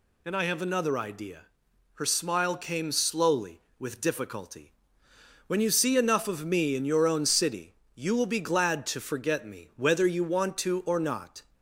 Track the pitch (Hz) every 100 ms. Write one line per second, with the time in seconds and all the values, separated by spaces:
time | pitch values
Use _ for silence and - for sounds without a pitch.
0 | _ _ 170 190 175 170 180 185 156 131
1 | 107 104 101 82 - _ _ _ _ -
2 | 147 - 170 175 180 175 - 170 160 139
3 | - 160 165 139 95 82 _ _ 127 123
4 | 160 - 120 107 90 78 73 _ _ _
5 | _ - - - _ 185 220 - 254 262
6 | 226 220 214 165 156 180 151 135 139 156
7 | 165 156 147 - 165 104 80 _ _ -
8 | 151 240 233 220 156 180 175 156 - 131
9 | - 139 123 151 110 92 - - 135 165
10 | 185 175 170 180 190 185 180 180 180 175
11 | 156 113 90 - _ _